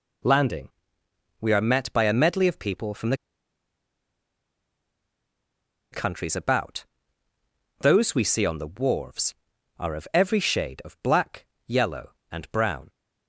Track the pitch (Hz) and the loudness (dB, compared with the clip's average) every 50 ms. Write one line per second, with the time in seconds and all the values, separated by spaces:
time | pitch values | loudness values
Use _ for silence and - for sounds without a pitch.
0 | _ _ _ _ - 117 135 143 143 113 87 73 67 - _ _ _ _ _ _ | _ _ _ _ 2 4 4 4 4 0 -2 -6 -10 -14 _ _ _ _ _ _
1 | _ _ _ _ _ _ _ _ 113 110 107 101 107 113 123 135 127 - _ 117 | _ _ _ _ _ _ _ _ 0 2 4 4 4 2 2 0 0 0 _ 2
2 | 110 107 107 120 147 170 - 190 190 180 160 - - 104 92 - 113 107 101 - | 2 4 4 4 2 2 2 2 0 0 0 -2 -6 -6 -4 -4 -6 -6 -6 -4
3 | - 113 131 - _ _ _ _ _ _ _ _ _ _ _ _ _ _ _ _ | -2 -2 -2 -2 _ _ _ _ _ _ _ _ _ _ _ _ _ _ _ _
4 | _ _ _ _ _ _ _ _ _ _ _ _ _ _ _ _ _ _ _ _ | _ _ _ _ _ _ _ _ _ _ _ _ _ _ _ _ _ _ _ _
5 | _ _ _ _ _ _ _ _ _ _ _ _ _ _ _ _ _ _ - - | _ _ _ _ _ _ _ _ _ _ _ _ _ _ _ _ _ _ -10 -4
6 | - 101 90 - 90 82 - 95 - - 131 113 - - _ - - _ _ _ | -4 -4 -4 -4 -6 -4 -4 -2 0 0 0 0 -2 -6 _ -16 -16 _ _ _
7 | _ _ _ _ _ _ _ _ _ _ _ _ _ _ _ _ - 139 165 208 | _ _ _ _ _ _ _ _ _ _ _ _ _ _ _ _ 4 4 6 6
8 | 233 - - 139 107 - - 117 104 87 80 76 76 78 90 101 127 135 104 78 | 4 2 0 0 0 2 0 0 0 0 0 -2 -8 -10 -6 -4 -2 0 0 -2
9 | 67 64 - - - - - _ _ _ _ _ _ _ _ - - 85 78 78 | -4 -8 -8 -6 -6 -6 -6 _ _ _ _ _ _ _ _ -8 -6 -4 -4 -6
10 | - - - 175 190 185 - 104 - - - 98 80 65 65 - - - - _ | -8 0 0 0 2 2 0 0 0 0 -2 -2 -2 -4 -8 -12 -16 -16 -16 _
11 | - 123 147 180 - _ - - _ _ _ _ _ - 117 127 120 90 73 65 | 0 0 0 0 0 _ -12 -20 _ _ _ _ _ -2 0 0 0 0 -4 -8
12 | - - _ _ _ _ 92 82 80 - - 110 110 104 80 67 - - _ _ | -12 -14 _ _ _ _ -10 -10 -10 -4 -2 0 0 0 -2 -6 -10 -20 _ _
13 | _ _ _ _ _ | _ _ _ _ _